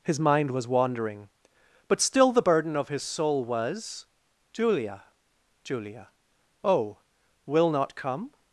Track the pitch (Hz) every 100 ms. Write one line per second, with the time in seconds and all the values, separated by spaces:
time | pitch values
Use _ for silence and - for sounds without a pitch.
0 | - 151 156 147 147 127 117 127 127 120
1 | 110 104 101 _ _ _ _ _ _ 196
2 | - 269 262 240 180 160 160 147 139 143
3 | - - 156 143 120 117 117 202 - -
4 | - _ _ _ _ - 226 180 107 98
5 | _ _ _ _ _ _ - 127 104 113
6 | 98 _ _ _ _ _ 202 175 107 -
7 | _ _ _ _ - 156 170 147 139 -
8 | 139 135 254 _ _